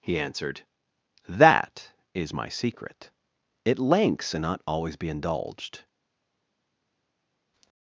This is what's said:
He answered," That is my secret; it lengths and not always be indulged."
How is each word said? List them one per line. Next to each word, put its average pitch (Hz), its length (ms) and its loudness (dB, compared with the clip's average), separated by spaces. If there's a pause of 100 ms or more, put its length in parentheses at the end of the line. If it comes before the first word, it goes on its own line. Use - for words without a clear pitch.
He 87 160 0
answered," 71 440 -6 (680)
That - 600 4 (220)
is 78 200 -4
my 62 160 -4
secret; - 640 -8 (560)
it 127 120 2
lengths 135 560 2
and 80 80 -2
not 85 240 -4
always 80 300 -2
be 82 140 -6
indulged." - 720 -6 (2000)